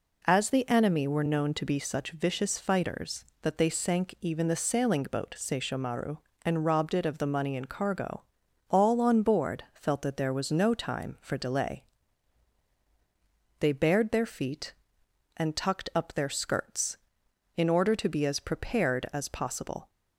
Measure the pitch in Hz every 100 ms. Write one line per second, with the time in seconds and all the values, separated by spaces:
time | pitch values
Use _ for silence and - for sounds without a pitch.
0 | _ _ - 185 220 262 - 233 214 165
1 | 139 147 151 147 147 147 143 143 - 135
2 | - 160 180 - 202 - - 190 170 -
3 | - - - _ 156 - 165 - - 175
4 | 185 - 170 156 165 165 - 233 247 156
5 | 127 110 - - - 135 - 143 127 120
6 | - 151 _ _ 165 165 156 156 156 185
7 | 165 151 143 143 139 135 131 - 202 180
8 | - - _ _ _ _ _ 185 208 240
9 | 240 226 214 208 110 120 - - - 143
10 | 143 135 135 131 139 156 214 233 - 120
11 | - 131 - 135 127 135 - - _ _
12 | _ _ _ _ _ _ _ _ _ _
13 | _ _ _ _ _ _ 151 139 160 196
14 | 220 220 233 - 131 151 - _ _ _
15 | _ _ _ - 160 151 196 190 - 170
16 | - - 139 - - - - - - -
17 | _ _ _ _ _ - 165 170 190 220
18 | 190 156 143 143 - 160 - 240 147 127
19 | - 143 - - 127 - - - - _
20 | _